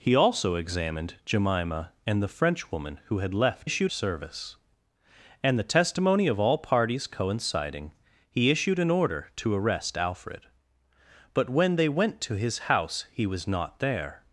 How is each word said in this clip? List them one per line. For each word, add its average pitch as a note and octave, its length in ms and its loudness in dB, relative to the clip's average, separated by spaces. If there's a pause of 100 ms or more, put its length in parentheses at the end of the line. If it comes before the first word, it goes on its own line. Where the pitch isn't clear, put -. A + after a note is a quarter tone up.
He B2 120 6
also C#3 400 4
examined E2 600 -4 (100)
Jemima F2 640 0 (160)
and G#2 160 2
the G2+ 40 -2
Frenchwoman E2+ 760 -2
who G#2 140 -2
had F#2+ 160 -4
left A#2 340 0
issued - 280 -2
service; E2 720 -6 (840)
and C3 160 2
the G#2 60 0
testimony F#3 640 2
of G#2+ 100 0
all A#2+ 200 2
parties A#2+ 480 0
coinciding, D2+ 840 -4 (380)
he B2 200 2
issued F3+ 280 0
an E3+ 120 0
order D3+ 460 0
to G#2+ 180 -2
arrest G2 420 -2
Alfred. F2 500 -6 (840)
But C3 160 2
when F3 280 2
they D#3+ 120 4
went F#3 320 0
to - 140 -4
his A2 340 -4
house F2+ 440 0
he A2 140 0
was F#2+ 220 -4
not F2+ 320 -2
there. G2 420 -4 (100)